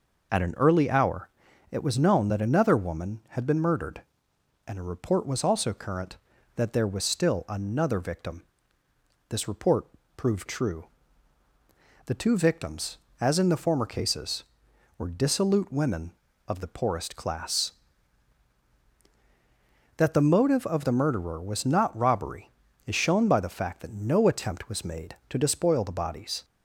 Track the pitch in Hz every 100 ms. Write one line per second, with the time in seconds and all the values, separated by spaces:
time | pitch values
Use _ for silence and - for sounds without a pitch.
0 | _ _ _ 98 87 - 143 170 135 135
1 | 107 85 - _ _ _ _ 127 - 120
2 | 170 180 104 104 107 160 220 131 90 80
3 | 90 110 _ - 127 156 165 147 76 -
4 | _ _ _ _ _ _ - 95 90 87
5 | - 180 139 131 165 220 120 104 - 92
6 | 92 - _ _ _ - 117 120 107 98
7 | - - 175 95 - 101 101 120 160 101
8 | 87 85 90 82 _ _ _ _ _ _
9 | _ _ _ 110 - 104 185 123 - _
10 | _ - 127 104 - - 120 80 - _
11 | _ _ _ _ _ _ _ _ _ _
12 | - - 226 226 160 - 85 78 - -
13 | _ _ 123 160 185 160 - 151 110 -
14 | 90 76 - - - _ _ _ _ _
15 | 87 87 139 - 196 202 180 135 147 82
16 | 82 _ _ _ - 98 95 - 117 82
17 | - - 92 80 - - - _ _ _
18 | _ _ _ _ _ _ _ _ _ _
19 | _ _ _ _ _ _ _ _ _ -
20 | 160 151 147 175 277 262 - 156 139 123
21 | 147 110 87 80 92 107 131 175 220 113
22 | 120 113 - - - _ _ _ - -
23 | - 190 226 120 95 - 90 - - 107
24 | 107 180 214 - - 85 - 95 87 80
25 | 80 - _ 131 143 - 175 147 98 87
26 | 82 76 104 - _ _